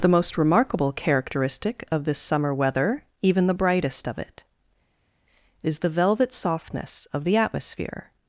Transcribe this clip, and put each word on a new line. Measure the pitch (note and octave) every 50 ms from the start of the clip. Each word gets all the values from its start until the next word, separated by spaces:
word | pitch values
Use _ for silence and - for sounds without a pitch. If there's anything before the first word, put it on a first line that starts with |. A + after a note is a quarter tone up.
The | -
most | F3+ F3+ E3+ F3 - -
remarkable | - D#3 D#3 E3 G#3 C4 - - E3 C#3+ C#3
characteristic | C3+ - - E3+ C#3+ C3+ C3 - - C#3 C3 C3 - - - G#3 B3+ - - _
of | E3 D3+ D3
this | D#3+ C#3+
summer | - - - D#3 D3+ D3 C#3+ C#3
weather, | C3+ C#3 C3+ C3+ - C#3 F#3+ C4 D4+ _ _ _ _
even | - F#3+ F3 F#3 F3+
the | F#3
brightest | F3+ F#3 F#3+ F3+ F3+ F#3 F3 F3 - - -
of | B2+ A#2
it, | - - - _ - _ _ _ _ _ _ _ _ _ _ _ _ _ _ _ _ _ _ _ _ _ _ _ _ -
is | D#3+ D#3 -
the | - E3+
velvet | D#3 F3 F3 G3 G#3+ A3+ C4 B3+ -
softness | - - F3+ E3 D#3+ - - - - - - - - - _ -
of | D3 D3
the | F3 G3+
atmosphere. | A3+ A3+ - - C#3+ - - - - - - - - - _ _ _ _